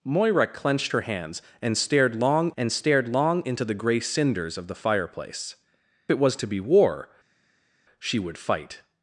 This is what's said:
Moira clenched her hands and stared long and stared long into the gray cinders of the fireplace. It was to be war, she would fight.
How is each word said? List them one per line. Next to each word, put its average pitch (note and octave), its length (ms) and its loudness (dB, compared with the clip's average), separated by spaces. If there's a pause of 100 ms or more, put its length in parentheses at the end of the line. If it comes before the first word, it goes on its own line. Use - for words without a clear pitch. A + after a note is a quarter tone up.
Moira D#3+ 440 2
clenched - 460 -2
her A#2+ 120 0
hands F2 400 -6 (180)
and A2+ 160 0
stared B2+ 440 2
long D#3 360 2
and A#2+ 160 -2
stared C3 420 0
long E3 320 0
into B2+ 180 -4
the A2 120 -2
gray A#2 240 0
cinders G#2+ 580 -2
of F2 100 -10
the F#2 80 -8
fireplace. F2+ 800 -4 (540)
It C#3 80 4
was C3+ 180 4
to - 100 -6
be G2+ 140 -4
war, A2 500 4 (880)
she - 200 -4
would E2+ 180 -6
fight. - 440 -4 (220)